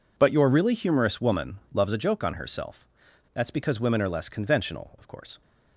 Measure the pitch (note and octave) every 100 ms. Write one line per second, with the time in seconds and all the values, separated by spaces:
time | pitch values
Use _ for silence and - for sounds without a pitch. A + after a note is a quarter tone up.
0 | _ _ C#3 D3 C#3 C#3+ G#3+ A#3+ F#3+ C#3+
1 | A2+ - A#2+ F#2 B1+ G2 _ G#2 G2+ G#2+
2 | F3 G#3+ F2+ - C2 - - - _ _
3 | _ _ _ - A#2+ - D3+ A2+ A#2+ A2+
4 | G2 E2 - - G2+ D3+ - D#2+ - -
5 | - - - - _ _ _